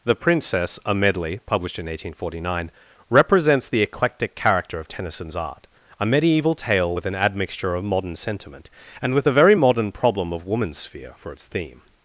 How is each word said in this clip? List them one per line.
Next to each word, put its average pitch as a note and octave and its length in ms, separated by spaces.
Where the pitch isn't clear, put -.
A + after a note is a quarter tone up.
The A#2+ 120
Princess, C3+ 680
a G#2 120
Medley, F#2+ 500
published F2+ 320
in E2 100
eighteen D#2+ 280
forty E2 280
nine, E2+ 280
represents D3 560
the A2 160
eclectic - 520
character F2+ 440
of D#2+ 80
Tennyson's E2 480
art; D#2+ 320
a G#2 80
medieval D#3 480
tale F2+ 400
with F2+ 120
an F#2+ 100
admixture G2 600
of F2+ 80
modern F#2+ 320
sentiment, - 560
and B2+ 120
with C3+ 120
the C#3 100
very E3+ 220
modern A#2 400
problem G2 400
of E2 120
woman's G2 340
sphere B1+ 360
for - 160
its - 160
theme. C#2 340